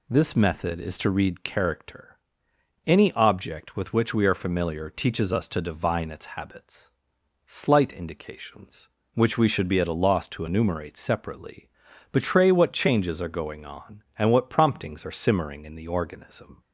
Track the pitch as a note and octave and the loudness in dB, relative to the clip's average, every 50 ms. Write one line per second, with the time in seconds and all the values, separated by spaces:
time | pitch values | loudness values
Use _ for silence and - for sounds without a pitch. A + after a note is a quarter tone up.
0 | _ _ A2+ C#3 D#3 - - A2+ G#2+ F#2 E2+ - - F2 E2+ E2+ - - - - | _ _ 2 2 2 4 4 4 4 4 2 0 -4 -6 -6 -4 -6 -6 -4 0
1 | - G#2 F#2 G2 G2 F#2+ F2 - _ - - G#2 F#2+ E2+ D#2 _ - - - - | 0 0 2 2 2 2 0 -4 _ -6 -2 0 0 0 -2 _ -12 -20 -20 -20
2 | - - _ _ _ _ _ _ _ _ _ _ _ _ _ _ _ - E3+ G3 | -20 -20 _ _ _ _ _ _ _ _ _ _ _ _ _ _ _ 2 4 6
3 | G#3+ F3+ - A2+ A2 G#2+ G2+ F#2 - - D#2 D2+ _ - - G#2 F#2 - - A2+ | 4 4 4 4 4 4 2 0 -4 -10 -10 -10 _ -10 -8 -8 -6 0 0 0
4 | A2+ - - A2 G2+ G2 F2+ - - F#2 F2 F2 F2 E2+ D#2 D#2 D#2 D#2 _ - | 0 0 0 2 2 2 2 0 -2 -2 0 0 0 -2 -2 -6 -10 -10 _ -2
5 | - B2+ A2+ - G#2+ F#2 F2+ F2 - - - F#2 F2 E2+ E2 E2 F2 E2+ E2+ E2+ | -2 -2 0 0 0 0 0 -2 -4 -4 -6 -4 -4 -4 -6 -2 -2 0 0 0
6 | E2 D#2+ D#2 - - - - D#2+ D2+ - - - _ _ - - - _ _ _ | -4 -6 -10 -12 -14 -12 -12 -12 -12 -12 -16 -20 _ _ -20 -20 -20 _ _ _
7 | _ _ _ _ _ _ _ _ _ _ - - - - C#3 D3 C#3 - - - | _ _ _ _ _ _ _ _ _ _ -10 -6 0 4 4 4 4 0 -4 -12
8 | F2 D#2+ D#2+ _ - - - - - - - - - _ - - - _ _ _ | -10 -10 -12 _ -16 -18 -16 -16 -18 -18 -18 -20 -20 _ -20 -20 -20 _ _ _
9 | _ _ _ A2+ A2+ A2+ - A#2+ A2+ G#2+ - - F#2+ F2+ G2 F#2 F2 E2+ D#2+ E2+ | _ _ _ 2 2 2 4 4 2 2 4 0 0 2 2 2 2 0 0 2
10 | F2+ G2 G2 E2+ - - - - E2+ E2 F2+ G#2+ A#2 G2+ E2 D#2 D2+ D2+ _ - | 4 4 4 2 0 -6 -8 -8 -6 -2 0 2 2 0 0 -4 -8 -12 _ -8
11 | - - A#2 - - - - - - C#2 C#2+ - _ _ _ _ _ _ - - | -2 -2 -4 -4 -4 -12 -12 -12 -14 -16 -16 -18 _ _ _ _ _ _ -20 -20
12 | _ _ - - - - - F#3 F#3 F#3+ F#3 F3 E3+ - - - - - B2 G#2+ | _ _ -2 -2 -2 4 4 6 6 6 6 6 4 2 2 -2 0 2 2 2
13 | F2+ F2 D#2+ D#2+ F2 E2 D#2+ E2+ D#2 D#2 D2+ D2+ D2 D2 C#2+ C#2+ - - G2+ G#2+ | 0 0 -4 -4 -6 -6 -4 -6 -6 -6 -8 -10 -12 -14 -14 -14 -16 -18 -20 -20
14 | _ _ _ - G#2+ A2 A#2 B2+ - - - - D#3 D3 - - - D#2 D2+ C#2+ | _ _ _ 0 2 4 4 2 2 2 2 2 2 2 2 -4 -10 -12 -12 -12
15 | - - - - - B2 G#2+ F2+ D#2 D2 C#2+ D2 D2+ D#2 D#2+ D#2+ D#2+ E2 E2+ F2+ | -12 -8 -6 0 2 2 2 2 0 -4 -10 -12 -14 -14 -14 -12 -8 -4 -2 -2
16 | F2 E2+ - - D#2 - - - - - - _ _ _ | -2 -4 -8 -18 -18 -20 -20 -20 -20 -20 -20 _ _ _